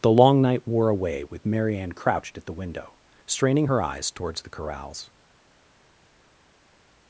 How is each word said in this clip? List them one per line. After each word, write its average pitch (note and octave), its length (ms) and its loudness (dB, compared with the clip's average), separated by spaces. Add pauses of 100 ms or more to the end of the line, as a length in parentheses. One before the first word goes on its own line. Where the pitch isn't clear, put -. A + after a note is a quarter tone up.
The A#2+ 80 6
long B2+ 320 8
night B2+ 260 0
wore A2+ 220 0
away F2 340 -2
with E2+ 220 -14
Marianne G#2+ 460 -2
crouched - 440 -4
at - 120 -14
the F#2 60 -10
window F2 420 -12 (320)
straining C#3 400 0
her C3 160 0
eyes C#2+ 280 -6
towards E2 320 -10
the - 80 -20
corrals. C#2+ 640 -12 (2000)